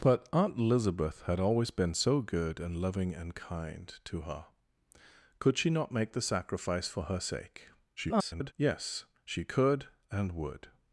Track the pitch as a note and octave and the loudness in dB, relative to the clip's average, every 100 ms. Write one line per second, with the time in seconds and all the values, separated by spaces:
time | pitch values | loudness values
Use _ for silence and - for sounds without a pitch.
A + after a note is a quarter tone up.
0 | C3+ B2 - D#3+ G3+ - A2+ B2 G#2+ E2+ | 6 4 2 2 2 2 4 4 4 2
1 | D#2 - - F2 F#2+ A#2 A#2 - F2 E2+ | -2 -2 -2 2 4 2 2 0 0 2
2 | B2 C#3+ G#2 E2+ E2 D#2+ E2+ E2+ F#2 F#2+ | 2 2 2 -2 -2 -4 -6 -2 -2 0
3 | F#2 E2 E2+ - - E2+ D#2+ D2 F2 - | -2 -4 -8 -10 -8 -6 -6 -10 -14 -16
4 | - G2 D#2 D2 - _ _ _ _ - | -8 -8 -6 -10 -10 _ _ _ _ -20
5 | - - _ _ C3+ B2+ E3+ D#3+ - A#2 | -20 -20 _ _ 2 4 2 0 0 0
6 | A2 B2+ - G2 - F#2+ - F2+ - - | 0 -2 0 -2 -2 -4 0 -2 -2 -4
7 | D#2+ F#2 - - - - - - _ - | -2 -2 -2 -6 -8 -20 -20 -20 _ -8
8 | D#3+ G#3 - E2+ C#3 - C#3+ F2+ - - | 0 0 0 -6 -8 0 0 0 -6 -8
9 | - _ - - E2 - C3 C#3+ - _ | -12 _ -8 -6 -2 2 4 2 -4 _
10 | _ G2+ G2 E2+ D2 - - _ _ | _ -2 -2 -2 -6 -8 -18 _ _